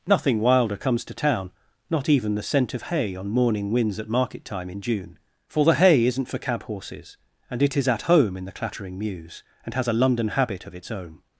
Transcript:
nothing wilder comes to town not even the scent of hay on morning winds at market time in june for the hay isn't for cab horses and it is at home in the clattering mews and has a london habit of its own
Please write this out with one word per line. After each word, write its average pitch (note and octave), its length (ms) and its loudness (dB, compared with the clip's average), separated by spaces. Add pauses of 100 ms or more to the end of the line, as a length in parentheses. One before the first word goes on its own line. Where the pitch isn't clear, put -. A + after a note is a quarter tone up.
nothing C#3 320 2
wilder A#2 380 4
comes A#2+ 280 0
to - 80 -12
town G#2 380 -2 (380)
not D3 180 -2
even A2+ 260 2
the G2+ 80 -2
scent C3 320 0
of B2 80 -6
hay A2+ 340 -4
on G2 120 -6
morning G#2+ 420 2
winds A2 280 2
at A2 100 -8
market A#2+ 360 -2
time F#2 240 -6
in F#2 120 -8
june F#2 380 -4 (300)
for D3+ 160 0
the C#3+ 120 6
hay D3 300 6
isn't B2 200 0
for C3 120 -6
cab A#2+ 260 -4
horses F#2 540 -10 (320)
and B2 120 -2
it C#3+ 160 2
is C3 100 2
at A2+ 140 0
home B2 340 4
in F#2 80 -6
the F#2 80 -10
clattering F#2+ 460 -8
mews F#2 460 -8 (200)
and A#2 100 -8
has B2+ 140 0
a A2 60 0
london A#2 360 2
habit A#2 360 -2
of F#2+ 80 -12
its F2+ 160 -14
own F2+ 300 -8 (200)